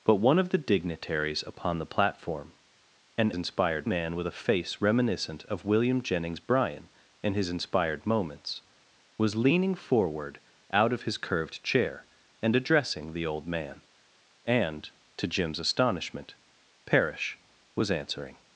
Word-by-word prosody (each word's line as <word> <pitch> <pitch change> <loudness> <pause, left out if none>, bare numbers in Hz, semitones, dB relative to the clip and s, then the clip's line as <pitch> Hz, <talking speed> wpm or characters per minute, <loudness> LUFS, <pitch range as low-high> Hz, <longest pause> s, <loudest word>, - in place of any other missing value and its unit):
But 110 - +7
one 130 - +6
of 185 -1 +2
the 185 - +3
dignitaries 80 - -1
upon 85 -1 -4
the 80 - -5
platform, - - -1 0.6
an 110 -2 +3
inspired 90 -1 0
man 85 -1 -1
with 90 0 -3
a 85 - -6
face 85 - 0
reminiscent 105 -8 +1
of 100 -4 -6
William 120 +5 +3
Jennings 85 -7 -2
Bryan 120 - 0 0.3
in 105 - +1
his 100 -3 0
inspired 85 -3 -1
moments, 105 -10 -2 0.6
was 110 -1 +1
leaning 175 +11 +4
forward 75 - 0 0.3
out 110 +4 +5
of 125 - -3
his 110 - -2
curved 80 -3 -3
chair - - +1 0.3
and 115 +1 +3
addressing 125 - +2
the 85 -1 -3
old 75 0 -5
man, 80 -5 -5 0.6
and, 95 -11 0 0.3
to - - -2
Jim's 85 -3 -1
astonishment, - - 0 0.5
Parrish - - +2 0.4
was - - +1
answering. - - -4
90 Hz, 140 wpm, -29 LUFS, 80-115 Hz, 0.6 s, But